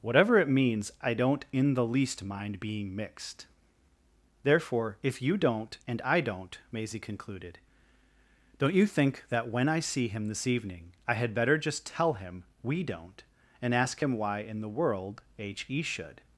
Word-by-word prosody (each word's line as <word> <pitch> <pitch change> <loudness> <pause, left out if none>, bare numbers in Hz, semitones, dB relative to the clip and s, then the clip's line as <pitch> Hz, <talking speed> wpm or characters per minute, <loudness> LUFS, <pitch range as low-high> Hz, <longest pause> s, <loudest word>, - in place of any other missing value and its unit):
"Whatever 190 - +7
it 170 -7 +3
means 125 -6 +3
I 120 - 0
don't 130 +4 +2
in 135 +1 +3
the 125 -1 +3
least 130 -2 0
mind 100 0 -7
BEING 105 -2 -6
mixed. 105 -2 -9 1.0
Therefore 120 -8 +2
if 130 -1 -1
you 160 +10 +2
don't 115 - 0
and 120 -2 -4
I 170 +2 +4
don't," 95 - -7
Maisie 110 -1 -6
concluded, 100 -5 -12 1.0
"don't 140 +3 +2
you 190 +3 +7
think 145 -9 +1
that 115 -1 0
when 125 +5 +2
I 160 +1 +3
see 140 -6 0
him 110 -1 -5
this 110 +4 -3
evening 95 -8 -3
I 120 - +4
had 120 -2 -2
better 130 +7 +5
just 155 -1 -3
tell 165 -1 +1
him 90 -2 -13 0.2
we 145 +10 -1
don't 90 - -9 0.4
and 120 0 +1
ask 125 +4 +2
him 145 -4 +2
why 105 -3 -2
in 110 0 -8
the 110 - -7
world 100 0 -2 0.2
H 100 +1 -8
E 145 +5 -1
should?" 145 - -6
120 Hz, 175 wpm, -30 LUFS, 105-135 Hz, 1.0 s, Whatever